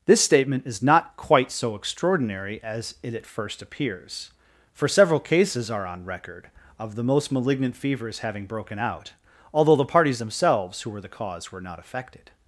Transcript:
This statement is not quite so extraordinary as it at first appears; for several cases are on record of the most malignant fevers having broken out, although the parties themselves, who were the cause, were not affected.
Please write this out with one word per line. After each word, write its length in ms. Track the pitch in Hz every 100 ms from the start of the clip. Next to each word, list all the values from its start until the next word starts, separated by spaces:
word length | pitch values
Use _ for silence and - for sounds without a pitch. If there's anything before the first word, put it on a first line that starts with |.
| -
This 140 | 233
statement 420 | - 143 135 127
is 160 | 135 101
not 360 | 131 160 - -
quite 340 | - 143 127
so 240 | - 120
extraordinary 840 | 104 - - 175 190 113 95 98 107
as 360 | 113 113 113 -
it 120 | 123
at 120 | 113 -
first 360 | - 101 -
appears; 680 | 101 - 135 90 - - - _ _ _ _
for 160 | - 143
several 300 | - 190 147
cases 500 | - 165 190 120 107
are 160 | 107 92
on 180 | 90
record 460 | 90 90 - 87 - _ - -
of 180 | 113 104
the 80 |
most 280 | 120 139 -
malignant 420 | 131 123 139 131
fevers 440 | 120 143 131 113 -
having 260 | 113 104
broken 340 | 98 110 101 104
out, 360 | 117 82 - _ _ _ _
although 220 | 151 151 147
the 100 | 135
parties 340 | 170 151 120
themselves, 640 | 110 - 175 117 92 -
who 80 | 120
were 100 | 104
the 80 | 95
cause, 440 | - 104 85 -
were 80 | 95
not 180 | 92 85
affected. 540 | - 127 127 - - _